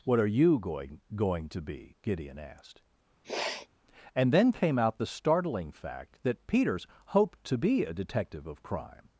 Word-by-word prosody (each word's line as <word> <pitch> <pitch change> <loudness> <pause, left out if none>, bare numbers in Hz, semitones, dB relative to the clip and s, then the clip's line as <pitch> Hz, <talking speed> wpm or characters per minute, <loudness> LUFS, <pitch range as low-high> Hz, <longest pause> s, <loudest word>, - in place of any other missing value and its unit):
"What 125 -3 +3
are 105 - +4
you 150 +10 +6
going 75 - -8
going 95 -7 -1
to 90 - -8
be?" 75 - -12
Gideon 70 -2 -5
asked; 75 - -17 1.3
and 130 -1 +4
then 210 +10 +7
came 165 - +1
out 110 0 +2
the 115 - -2
startling 155 - 0
fact - - -13
that 125 -2 -2
Peters 255 +4 +1 0.3
hoped 205 +2 +3
to 130 - -1
be 235 - +3
a - - -7
detective - - -5
of - - -13
crime. - - -9
120 Hz, 165 wpm, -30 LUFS, -, 1.3 s, then